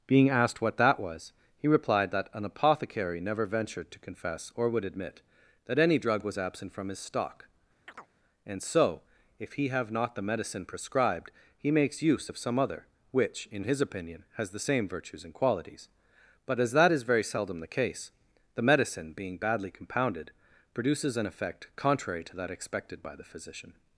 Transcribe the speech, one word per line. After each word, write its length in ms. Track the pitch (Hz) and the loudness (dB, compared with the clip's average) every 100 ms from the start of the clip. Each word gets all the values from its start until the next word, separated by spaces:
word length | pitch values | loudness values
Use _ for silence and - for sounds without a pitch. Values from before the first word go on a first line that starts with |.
| - | 6
Being 220 | 135 135 | 6 6
asked 320 | 127 120 - | 6 2 2
what 160 | 113 - | -2 6
that 220 | 123 135 | 6 6
was, 340 | 95 80 - _ _ | -2 -8 -14 _ _
he 120 | _ 147 | _ 4
replied 440 | 151 139 104 95 | 4 6 4 4
that 180 | 98 - | 0 -2
an 120 | 110 | -6
apothecary 760 | 104 - 151 147 - 113 92 85 | -8 4 4 4 0 -2 -2 -2
never 240 | 92 107 | -4 -2
ventured 460 | 104 110 107 - - | 0 0 -2 -6 -10
to 80 | - | -14
confess, 520 | - 92 92 80 - - | -14 -8 -6 -6 -10 -2
or 140 | 120 | 0
would 160 | 113 98 | 0 -2
admit, 360 | 76 85 - _ _ _ _ - | -6 -8 -10 _ _ _ _ -2
that 140 | 127 | 2
any 180 | 170 147 | 4 4
drug 260 | 113 104 | 2 0
was 140 | 101 98 | -2 -4
absent 360 | 92 - 95 | -6 -6 -12
from 140 | - 98 | -8 -8
his 120 | 98 | -8
stock; 480 | - 127 85 - - _ _ _ - 311 311 _ _ _ - | -6 -4 -4 -8 -20 _ _ _ -20 -20 -20 _ _ _ -10
and 160 | 98 | -10
so, 400 | - 165 120 76 _ _ _ _ | 0 2 2 0 _ _ _ _
if 160 | 107 | -10
he 140 | - 139 | -4 -2
have 240 | 131 110 | -2 -4
not 240 | 113 117 - | -4 -4 -4
the 60 | |
medicine 420 | 101 113 104 104 | -4 -4 -4 -8
prescribed, 680 | 87 90 - 135 120 85 - _ _ _ | -10 -12 -2 2 2 0 -8 _ _ _
he 140 | 143 | 2
makes 320 | 156 143 - | 4 2 2
use 280 | 160 123 - | 2 2 0
of 100 | - | -8
some 200 | 123 120 | -2 0
other 280 | 127 80 _ _ _ | 0 -4 _ _ _
which, 340 | 131 107 - - | 0 0 -2 -10
in 180 | 101 | -8
his 160 | 101 135 | -4 -2
opinion, 440 | 143 98 82 82 _ | -2 -4 -10 -14 _
has 160 | - 101 | -6 -6
the 100 | 101 | -4
same 280 | - 135 98 | 0 0 0
virtues 360 | 87 - 78 | -6 -10 -16
and 100 | 82 | -16
qualities; 540 | - 135 98 - - - _ _ _ _ _ - | 0 0 2 -4 -18 -20 _ _ _ _ _ -4
but 140 | 123 | 0
as 120 | 120 | 4
that 200 | 139 175 | 6 6
is 140 | 156 | 4
very 200 | 117 117 | 2 2
seldom 360 | 101 113 98 87 | 2 -4 -4 -6
the 80 | 80 | -6
case, 440 | - 113 - - _ _ _ _ | -2 -2 -4 -16 _ _ _ _
the 80 | - | 0
medicine, 520 | 117 147 117 - 80 | 4 4 4 -4 -10
being 240 | 78 95 90 | -10 -10 -4
badly 320 | 107 113 98 | -2 -2 -4
compounded, 600 | - 90 120 127 82 78 _ _ _ _ | -12 -6 -2 0 -2 -12 _ _ _ _
produces 420 | - 123 143 147 120 | -4 -2 0 -2 -2
an 100 | 101 | -4
effect 420 | - 95 - - | -4 -8 -8 -16
contrary 480 | - 139 139 - 87 | -2 0 2 -2 -6
to 140 | 80 90 | -8 -8
that 140 | 90 | -8
expected 520 | 90 - 101 - 82 | -8 -6 -8 -8 -14
by 140 | 78 71 | -12 -14
the 80 | |
physician. 500 | 80 85 80 - - - _ | -16 -14 -14 -16 -18 -20 _